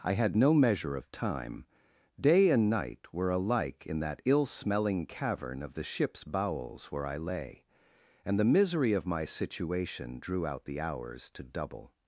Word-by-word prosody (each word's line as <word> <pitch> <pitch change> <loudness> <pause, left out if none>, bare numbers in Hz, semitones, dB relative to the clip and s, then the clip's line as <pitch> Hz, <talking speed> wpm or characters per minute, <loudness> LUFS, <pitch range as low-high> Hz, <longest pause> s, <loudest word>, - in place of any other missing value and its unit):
I 95 - +1
had 110 0 +1
no 130 +7 +7
measure 105 - +4
of 65 - -9
time; - - -5 0.5
day 180 +6 +7
and 110 -8 +5
night 115 - -3
were 90 +2 0
alike 100 +6 0
in 80 - -3
that 75 -2 -5
ill 140 +3 +5
smelling 100 - -1
cavern 65 -1 -5
of 70 -3 -9
the - - -6
ship's - - -2
bowels 60 - -4
where 70 -1 -3
I 70 +1 -4
lay; 90 +4 -7 0.6
and 100 +1 0
the 105 +2 +5
misery 170 - +4
of 95 -2 0
my 80 -3 -1
situation 80 -7 -4
drew 90 +3 -3
out 70 -4 -6
the 70 +1 -6
hours 60 -6 -6
to - - -13
double. 65 - -9
90 Hz, 175 wpm, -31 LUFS, 70-110 Hz, 0.6 s, no